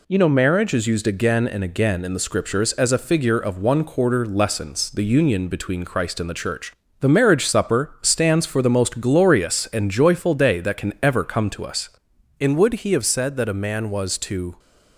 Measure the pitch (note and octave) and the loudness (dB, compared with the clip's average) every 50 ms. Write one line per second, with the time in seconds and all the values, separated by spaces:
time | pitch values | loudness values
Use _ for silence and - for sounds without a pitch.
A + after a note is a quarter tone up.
0 | _ _ F#3 G3 F#3 D#3 C#3+ C3 B2+ C#3 E3 G3 A3 G3+ - B2 G#2 A#2 A2+ G#2+ | _ _ 2 4 4 4 6 4 4 4 4 2 0 0 0 0 0 0 0 0
1 | G#2+ A2+ G2 F#2 A2+ A#2 A#2 A#2 A#2 A#2+ - G#2 G2 F2 E2+ - A2 A2 F#2+ F2 | 0 -2 -2 2 0 2 2 2 0 -2 -2 -4 -6 -6 -2 0 0 0 0 -2
2 | F2+ F2+ F#2 F#2 - - - - - - - G2 A2 - - - C3 A#2 C3 A#2+ | -4 -4 -4 -6 -6 -2 -4 -4 -4 -2 -2 0 0 0 0 0 0 2 0 -2
3 | - - E3+ D#3+ C3 A#2 A2+ A#2 - G#2 F#2 F#2 F#2 A#2 C#3 D#3 D#3 - - - | 0 0 0 0 2 2 0 0 -2 -4 -6 -2 0 0 0 0 -2 -4 -2 -2
4 | B2 B2 B2 B2 A#2+ G#2+ F#2+ G2+ G#2 G#2 - - - D2 C#2 - - - - - | 0 0 0 -2 -2 -2 0 0 0 0 0 -6 -8 -8 -6 -8 -8 -6 -4 -4
5 | G#2 G#2 A#2 D3 E3+ D3+ G#2+ F#2 F#2 F2 F#2 E2+ - - F#2 F2 F2+ - - G2 | 0 2 2 4 4 4 2 0 -2 -4 -6 -8 -6 -6 -6 -6 -6 -6 -4 -4
6 | F2+ E2 - - F2 E2 E2+ - - F#2+ D#2 - - - _ _ _ _ _ _ | -4 -4 -6 -8 -8 -6 -6 -6 -6 -6 -6 -6 -12 -16 _ _ _ _ _ _
7 | - C3+ D3 G3+ B3+ A3+ E3+ C3 - - - A2 F#2+ - A2+ A#2+ D3 - - _ | 2 4 4 6 6 6 4 4 2 2 2 2 2 2 0 0 0 -4 -10 _
8 | - - - - E3 D#3+ D#3+ E3 E3 - - C#3 B2 B2 A#2+ B2 A#2+ - - A#2 | -2 -2 0 2 2 2 2 2 0 0 -2 0 2 2 4 2 2 0 -2 -4
9 | A2+ A#2+ C#3 E3+ F#3+ F#3+ D#3 G#2 E2+ D#2+ - - - - - A2+ G#2+ G2 F#2+ A2+ | 0 2 4 4 6 6 4 4 2 0 -4 -6 -6 -4 -4 -2 -2 -2 2 4
10 | C#3+ F3 F3+ F3 - F3+ D#3 C3+ C#3+ B2 F#2+ F2 F2 G2+ G2+ - - G2+ - - | 4 4 2 2 0 -2 0 2 2 2 2 0 -2 -6 -6 -4 -6 -6 -4 0
11 | - C#3+ C3 A2 D#2+ - - A2+ G#2+ G2+ - - E2+ - - - - - _ _ | -2 0 0 0 -4 -2 -2 -2 -2 -2 -4 -6 -12 -8 -8 -8 -10 -10 _ _
12 | _ _ _ _ _ _ _ _ C#3 C#3 C#3+ D#3 G3 A#3+ A3+ - - G3+ F#3+ C#3 | _ _ _ _ _ _ _ _ 0 0 4 4 2 2 2 -4 -2 0 0 0
13 | G#2+ - - C3 B2+ C#3 C#3 C3 A#2 G#2+ G2 G2 G2+ G#2 G#2+ A2 A2+ G#2+ G2+ G2+ | 0 -2 -2 -2 -4 -4 -4 -4 -4 -4 -2 -4 -4 -4 -4 -4 -6 -4 -4 -4
14 | G2 F#2 - - - - G#2 F#2 F2+ F2 E2+ _ _ _ _ _ _ _ _ | -4 -4 -6 -8 -6 -6 -6 -6 -6 -8 -10 _ _ _ _ _ _ _ _